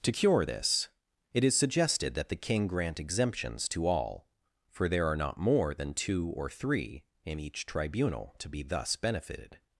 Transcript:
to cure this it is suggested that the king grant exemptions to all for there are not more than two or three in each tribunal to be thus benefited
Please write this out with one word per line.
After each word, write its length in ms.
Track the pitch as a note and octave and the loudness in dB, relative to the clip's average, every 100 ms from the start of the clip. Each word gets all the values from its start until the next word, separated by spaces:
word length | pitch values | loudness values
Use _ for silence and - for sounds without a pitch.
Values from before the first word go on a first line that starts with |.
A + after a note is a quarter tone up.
to 80 | - | 0
cure 360 | A2+ G3+ D3+ | 4 6 6
this 460 | D2 A#1 - - - _ _ _ _ | 2 0 0 0 -2 _ _ _ _
it 120 | B2 | 4
is 120 | C3 - | 4 4
suggested 580 | C#3 E3 E3 - C2 | 2 4 2 2 -2
that 160 | B1 - | -2 -4
the 60 | F2 | -4
king 300 | - A2 G2+ | 0 0 2
grant 320 | F2+ E2+ D#2+ | 0 0 -4
exemptions 680 | D2+ F2+ B2 - A#1+ A1+ - | -4 0 0 0 -8 -6 -4
to 160 | F2 E2+ | 0 2
all 400 | F2 A1 G1+ _ _ _ _ _ | 2 0 -8 _ _ _ _ _
for 180 | - F2+ | -2 2
there 180 | F2 E2 | 2 2
are 100 | D#2 | 0
not 220 | D2 - | -2 0
more 360 | G2 C#3 D2+ | 2 4 2
than 180 | D2 C#2+ | -2 -4
two 360 | C#2+ - F#2 E2+ | -4 0 0 0
or 200 | - C#2+ | -4 -8
three 560 | - C3 C#3 B1+ A2+ _ _ | -6 -2 -2 -4 -12 _ _
in 140 | F2+ D#2 | -8 -6
each 280 | D2 - - | -6 -8 -6
tribunal 680 | D#2+ D2+ G2 C3+ B1 G1+ _ | -4 -2 0 0 -2 -8 _
to 100 | - | -10
be 140 | D2 | -8
thus 340 | C#2 D#2+ - - | -4 -4 -2 -2
benefited 640 | A2+ G#2 - - - - _ | -2 -2 -6 -12 -12 -20 _